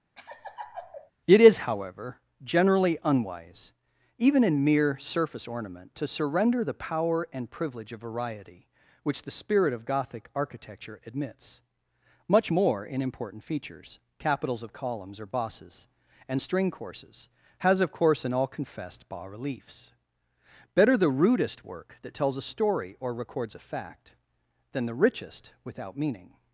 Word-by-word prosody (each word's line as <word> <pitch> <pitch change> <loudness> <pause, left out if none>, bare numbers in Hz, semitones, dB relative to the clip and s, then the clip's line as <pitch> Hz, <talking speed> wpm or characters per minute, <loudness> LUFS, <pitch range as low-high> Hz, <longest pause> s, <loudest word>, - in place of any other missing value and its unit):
It 190 +5 +10
is, 225 -2 +12
however, 100 +5 -7 0.2
generally 175 +3 +4
unwise, 90 - -2 0.5
even 265 +1 +6
in 150 -8 +2
mere 150 -2 +3
surface 140 -3 -3
ornament, 100 -7 -10
to 150 - -4
surrender 190 - +1
the - - -4
power 165 +1 -2
and 125 -4 -8
privilege 120 -9 -7
of 115 - -12
variety 110 -6 -9 0.4
which - - -2
the - - -11
spirit 200 -8 +2
of 115 -1 -8
Gothic 130 -5 -4
architecture 110 -6 -8
admits; 120 - -9 0.7
much 210 0 +4
more 165 - +2
in 130 +4 -5
important 120 -5 -7
features 150 -4 -9 0.2
capitals 140 -6 -2
of 110 - -14
columns 110 -6 -8
or 110 - -10
bosses, 115 0 -7 0.4
and 135 0 -2
string 185 +5 0
courses, - - -13 0.3
has 190 +1 +4
of 175 - +1
course 155 -5 +3
in 125 - -2
all 130 +1 +1
confessed 130 - -11
bas - - -11
reliefs. 120 +4 -10 0.8
Better 210 +9 +7
the 180 -10 +4
rudest 180 - +2
work - - -15
that - - -14
tells 135 -2 -1
a - - -6
story 205 - -1
or 125 -2 -5
records 120 -2 -7
a - - -17
fact, - - -12 0.6
than 120 - -3
the 115 - -6
richest - - 0
without 95 +7 -11
meaning. 135 -12 -6
135 Hz, 140 wpm, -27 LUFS, 115-165 Hz, 0.8 s, is